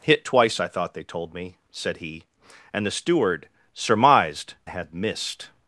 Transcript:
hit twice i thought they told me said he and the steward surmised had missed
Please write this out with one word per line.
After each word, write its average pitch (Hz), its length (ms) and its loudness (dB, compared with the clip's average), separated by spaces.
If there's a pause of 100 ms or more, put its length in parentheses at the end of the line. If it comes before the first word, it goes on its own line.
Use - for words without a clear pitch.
hit - 220 2
twice 117 340 4
i 87 80 -2
thought 87 280 -6
they 92 80 -12
told 85 320 -10
me 90 220 -12 (140)
said - 260 -6
he 80 260 -14 (500)
and 104 140 -2
the 95 40 -2
steward 113 580 0 (260)
surmised 110 800 2 (100)
had 85 260 -12
missed - 580 -8 (180)